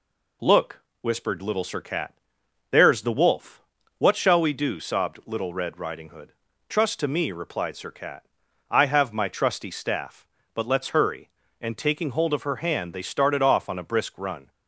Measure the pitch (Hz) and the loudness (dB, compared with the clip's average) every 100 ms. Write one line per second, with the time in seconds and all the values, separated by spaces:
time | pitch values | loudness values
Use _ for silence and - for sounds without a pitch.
0 | _ _ _ _ 139 196 - - _ _ | _ _ _ _ 6 6 4 -14 _ _
1 | 117 113 - 92 98 95 90 95 - 90 | -4 -2 -2 -2 -2 -2 -2 -6 -6 -6
2 | 76 _ _ _ _ _ _ 139 175 113 | -6 _ _ _ _ _ _ 6 6 4
3 | 110 117 170 98 - - _ _ _ _ | -2 2 2 2 -6 -20 _ _ _ _
4 | 160 208 196 175 160 135 143 87 - 104 | 2 4 4 4 2 -2 -4 -4 -4 -2
5 | 90 - - 113 92 87 87 87 85 80 | -2 -6 -8 -4 -4 -4 -6 -4 -8 -8
6 | 78 80 73 _ _ _ _ - 220 - | -12 -16 -18 _ _ _ _ 0 0 0
7 | 139 156 139 85 85 110 85 76 82 - | -2 -2 -2 -4 -8 -4 -6 -6 -14 -12
8 | 82 71 _ _ _ _ _ 120 139 147 | -12 -12 _ _ _ _ _ 2 4 2
9 | 131 110 98 - 131 - 98 - - 95 | 0 0 -2 0 0 0 -10 -8 -4 -4
10 | 69 - _ _ _ - 113 131 - 160 | -6 -16 _ _ _ -6 0 -2 0 0
11 | 110 67 - _ _ _ 117 113 147 151 | 0 -2 -16 _ _ _ -8 -2 -2 -2
12 | 160 120 165 143 147 123 170 135 87 92 | -2 0 0 0 -4 -4 -2 -2 -4 -8
13 | - - 143 143 135 110 - 92 82 113 | -6 0 2 4 4 4 0 -8 0 -2
14 | - - 95 78 69 _ | -2 -8 -6 -6 -12 _